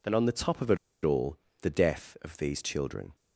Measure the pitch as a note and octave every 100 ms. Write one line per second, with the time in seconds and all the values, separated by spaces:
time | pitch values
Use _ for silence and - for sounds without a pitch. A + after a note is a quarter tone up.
0 | - A2 A#2 A#2+ - E3+ A#2+ G2 _ _
1 | D#2+ C#2 C2 - _ _ F#2 D#2 E2+ C#2+
2 | - - D#2 - D2 C#2+ - D2+ C#2 G1+
3 | G1+ - _